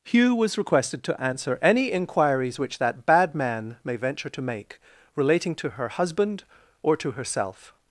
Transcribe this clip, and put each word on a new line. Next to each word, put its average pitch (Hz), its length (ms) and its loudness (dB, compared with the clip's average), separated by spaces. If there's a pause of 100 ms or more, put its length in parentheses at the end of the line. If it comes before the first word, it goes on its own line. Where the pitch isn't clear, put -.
Hugh 247 320 4
was 220 220 0
requested 143 460 0
to - 180 -4
answer 131 400 -4
any 233 300 4
inquiries 143 680 0
which 135 200 -4
that 120 260 -2
bad 165 300 6
man 117 480 -4
may 123 120 -4
venture 131 340 -4
to - 120 -10
make, 117 380 -8 (360)
relating 160 400 2
to 147 140 -6
her 120 200 -6
husband 190 540 -2 (380)
or 156 160 2
to 143 140 -4
herself. 104 640 -6 (160)